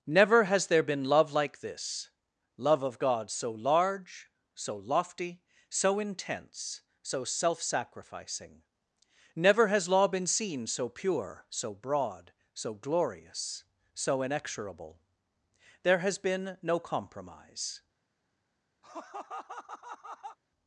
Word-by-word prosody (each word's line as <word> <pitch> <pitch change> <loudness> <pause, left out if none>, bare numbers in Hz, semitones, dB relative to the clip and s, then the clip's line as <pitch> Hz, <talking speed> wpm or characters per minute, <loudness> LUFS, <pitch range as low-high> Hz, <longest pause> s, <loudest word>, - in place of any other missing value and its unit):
Never 210 +9 +8
has 195 -1 +3
there 160 -2 +6
been 145 -3 -2
love 150 +2 +6
like 145 -2 0
this - - -6 0.5
love 150 -1 +3
of 130 -4 -4
God; 120 -6 +1
so - - -3
large, 175 - 0 0.3
so - - -6
lofty, 175 - -3 0.3
so 195 +1 +2
intense, 205 -3 -6 0.2
so - - -4
self 170 -1 0
sacrificing. 170 - -6 0.7
Never 205 +7 +7
has 200 -3 +2
law 190 +1 +6
been 185 -1 -3
seen 170 - 0
so 120 - -1
pure, 190 - -4
so 105 - -5
broad, 100 -7 -3 0.2
so - - -6
glorious, 105 - -3 0.3
so 135 -1 0
inexorable. 130 - -6 0.8
There 185 +1 +6
has 195 +1 -1
been 190 -1 -3
no 170 0 0
compromise. 410 - -8
170 Hz, 105 wpm, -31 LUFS, 135-190 Hz, 0.8 s, Never